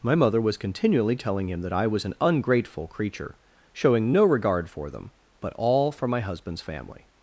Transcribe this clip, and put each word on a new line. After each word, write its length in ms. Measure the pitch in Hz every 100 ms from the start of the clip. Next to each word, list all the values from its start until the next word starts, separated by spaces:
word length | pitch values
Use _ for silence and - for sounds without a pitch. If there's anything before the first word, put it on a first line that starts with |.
My 120 | 117
mother 260 | 165 123 113
was 160 | 110 104
continually 580 | 101 92 220 156 107
telling 320 | 123 110 98 92
him 140 | 87
that 100 | 87
I 140 | 90
was 200 | 110 107
an 100 | 98 -
ungrateful 680 | 170 160 120 123 113 - 82
creature, 500 | - 104 - 76 - _ _ _
showing 440 | - 143 117 110
no 100 | 175
regard 460 | 208 131 104 90 85
for 200 | - 73
them, 220 | 58 73 _ _ _
but 120 | - -
all 340 | 117 131 143
for 160 | 147 127
my 140 | 123
husband's 400 | 101 85 - 82
family. 480 | - 76 60 - _ _